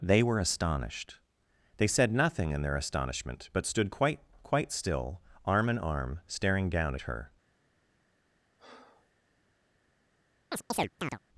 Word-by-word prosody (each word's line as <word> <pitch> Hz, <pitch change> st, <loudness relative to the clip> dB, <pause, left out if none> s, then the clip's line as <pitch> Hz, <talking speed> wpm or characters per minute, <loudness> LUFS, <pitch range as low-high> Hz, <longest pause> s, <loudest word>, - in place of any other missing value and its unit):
They 100 Hz, +6 st, +7 dB
were 120 Hz, -2 st, +3 dB
astonished. 80 Hz, -, -1 dB, 0.6 s
They 105 Hz, -, +4 dB
said 110 Hz, +3 st, +5 dB
nothing 125 Hz, -, +3 dB
in 75 Hz, -1 st, -2 dB
their 70 Hz, 0 st, -1 dB
astonishment, 65 Hz, -3 st, -4 dB
but -, -, 0 dB
stood 110 Hz, -3 st, +1 dB
quite -, -, +1 dB, 0.2 s
quite -, -, 0 dB
still, 65 Hz, +8 st, -2 dB, 0.2 s
arm 105 Hz, +5 st, +4 dB
in 120 Hz, 0 st, +2 dB
arm, 75 Hz, -, -4 dB
staring 95 Hz, +1 st, +1 dB
down 80 Hz, -6 st, 0 dB
at 65 Hz, -, -7 dB
her. 65 Hz, +3 st, -8 dB
85 Hz, 110 wpm, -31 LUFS, 70-105 Hz, 0.6 s, They